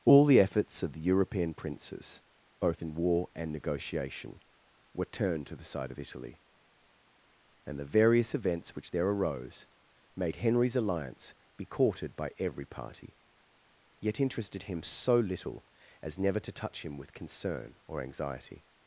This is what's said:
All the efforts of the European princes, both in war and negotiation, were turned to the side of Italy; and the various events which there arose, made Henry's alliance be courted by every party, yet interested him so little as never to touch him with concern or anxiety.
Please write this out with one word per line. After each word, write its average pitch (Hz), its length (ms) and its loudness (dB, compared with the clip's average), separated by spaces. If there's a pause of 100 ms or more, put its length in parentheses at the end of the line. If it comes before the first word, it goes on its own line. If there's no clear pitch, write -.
All 143 220 10
the 139 140 8
efforts 98 420 4
of 76 120 -2
the 78 80 -10
European 90 520 2
princes, - 680 -6 (360)
both 85 220 0
in 80 140 -6
war 87 400 2
and 80 160 -4
negotiation, 71 880 -6 (560)
were - 220 -4
turned 85 280 0
to 80 100 -10
the 73 120 -12
side 67 240 -6
of 69 80 -8
Italy; 64 420 -10 (1300)
and 73 120 -6
the 73 200 2
various 117 340 6
events 92 420 -2
which - 180 -8
there 87 140 0
arose, 80 600 -2 (500)
made 85 200 -2
Henry's 120 400 2
alliance 87 580 -4 (240)
be 92 80 -8
courted 107 500 0
by 76 220 -4
every 73 260 -4
party, - 540 -14 (840)
yet 107 180 -2
interested 117 440 -2
him 85 200 -6
so - 360 2
little 90 480 -4 (340)
as 76 180 -8
never 98 200 2
to 98 140 -6
touch - 300 -8
him 73 140 -8
with 69 160 -14
concern 76 600 -6 (120)
or 78 140 -6
anxiety. 65 640 -8 (220)